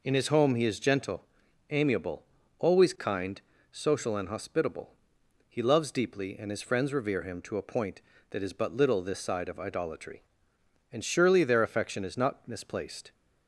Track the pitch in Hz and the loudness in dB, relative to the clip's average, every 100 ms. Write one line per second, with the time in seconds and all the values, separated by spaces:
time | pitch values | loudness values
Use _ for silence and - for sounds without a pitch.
0 | 135 135 123 151 147 117 117 98 - 139 | 0 0 4 4 4 4 0 2 2 2
1 | - 90 _ _ _ _ _ 147 147 104 | 0 -8 _ _ _ _ _ 0 2 0
2 | 78 73 _ _ _ _ 160 180 180 - | -2 -8 _ _ _ _ 2 6 4 2
3 | - 98 92 98 _ _ _ - - 147 | -4 -2 -4 -8 _ _ _ -4 -2 0
4 | 120 104 95 104 - 160 143 - - _ | 0 -4 -4 -8 -4 -2 -2 -6 -16 _
5 | _ _ _ _ _ - 117 156 147 135 | _ _ _ _ _ -2 4 4 2 -2
6 | 110 101 95 104 104 104 - 123 139 139 | -4 -4 -10 -8 -8 -8 -2 0 0 -2
7 | 104 92 90 90 - 104 - 127 101 - | -2 -2 -4 -10 -6 -8 -4 -4 -4 -8
8 | _ _ _ 104 95 - 104 107 139 104 | _ _ _ -6 -6 -4 -4 2 2 2
9 | 90 92 - 90 90 85 98 98 85 78 | -2 -6 -4 -4 -6 -8 -6 -6 -6 -8
10 | - - _ _ _ _ _ _ _ 120 | -14 -18 _ _ _ _ _ _ _ -10
11 | - - 180 185 135 117 110 113 - 110 | -2 4 6 6 6 4 2 0 -4 -6
12 | 95 123 127 - - 110 - 98 76 - | -6 -2 -2 -2 -12 -12 -6 -6 -6 -12
13 | - _ _ _ | -18 _ _ _